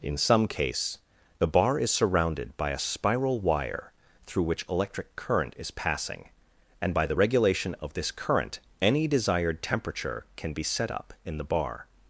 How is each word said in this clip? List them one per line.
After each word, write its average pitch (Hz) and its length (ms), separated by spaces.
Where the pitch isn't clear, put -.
In 73 160
some 110 300
case - 500
the 92 80
bar 107 320
is 120 120
surrounded 82 680
by 73 120
a 69 80
spiral 127 640
wire 73 520
through 92 180
which 82 240
electric - 480
current 85 420
is - 140
passing, - 560
and 87 140
by 80 120
the 73 100
regulation 98 680
of - 140
this - 180
current 82 480
any 143 260
desired 87 540
temperature - 640
can 80 180
be 80 100
set - 280
up - 220
in 80 140
the 76 60
bar. 71 440